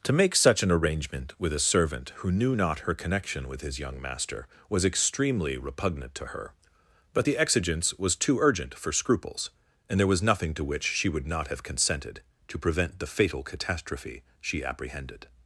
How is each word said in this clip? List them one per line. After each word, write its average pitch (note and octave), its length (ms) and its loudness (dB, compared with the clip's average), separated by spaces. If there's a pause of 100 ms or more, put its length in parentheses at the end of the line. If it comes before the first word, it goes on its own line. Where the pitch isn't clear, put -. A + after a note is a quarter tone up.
To - 100 2
make F#3 220 4
such - 280 8
an F#2+ 80 6
arrangement D#2 680 0
with E2 140 0
a D2 60 -2
servant D2+ 580 2
who F#2 140 0
knew A#2+ 240 2
not F2 340 0
her E2 80 0
connection E2+ 540 -4
with C2+ 120 -10
his C#2+ 200 -6
young C2 200 -8
master, B1 460 -8 (220)
was F2+ 160 2
extremely F#2+ 720 0
repugnant C#2 580 -4
to - 120 -10
her; - 260 -10 (600)
but - 120 2
the C#3+ 120 2
exigence F2 600 2
was F#2 200 0
too - 240 2
urgent F2+ 360 2
for - 180 -6
scruples, - 560 0 (400)
and G2 100 0
there F#2+ 140 6
was F2 80 2
nothing G2 320 2
to D2+ 100 -4
which D2 200 -2
she - 260 -2
would D#2 160 -2
not D#2 220 -4
have - 160 -6
consented, - 580 -4 (260)
to - 120 -8
prevent E2 400 0
the - 80 -6
fatal D#2+ 340 0
catastrophe - 800 -8 (180)
she - 240 -4
apprehended. C2 680 -10 (160)